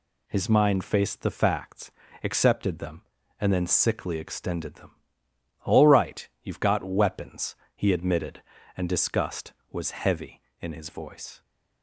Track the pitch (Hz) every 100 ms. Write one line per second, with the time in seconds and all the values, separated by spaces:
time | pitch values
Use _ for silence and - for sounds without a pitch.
0 | _ _ _ 101 - 110 104 95 - 104
1 | 101 - - - 98 78 - - - _
2 | - - 104 - 127 117 101 82 82 87
3 | _ _ _ _ 101 92 87 - 117 110
4 | - 82 76 - - 87 76 - - _
5 | _ _ _ _ _ _ - 113 151 131
6 | 85 - - _ - 87 104 104 95 95
7 | 101 - - - - - _ _ 101 87
8 | 90 85 78 - _ - - - 87 90
9 | - 104 78 - - _ _ 90 85 -
10 | 101 82 76 - _ _ 85 80 78 -
11 | 76 - - - _ _ _ _